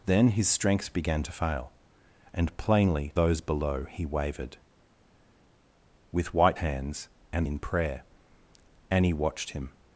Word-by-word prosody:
Then 105 +7 +6
his 105 -3 +3
strength 100 -2 +2
began 80 -3 -1
to 90 - -8
fail, 80 -8 -4 0.6
and 85 -2 -2
plainly 90 -9 +2
those 85 -1 +3
below 75 -4 -2
he 85 - -6
wavered. 75 -1 -5 1.5
With 85 0 -2
white - - +5
hands, 70 +1 -5 0.2
and 85 -2 -1
in 75 -1 -4
prayer, 75 -6 -3 0.9
Annie 90 -2 +4
watched 75 0 -3
him. 70 -3 -10
80 Hz, 125 wpm, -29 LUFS, 75-90 Hz, 1.5 s, Then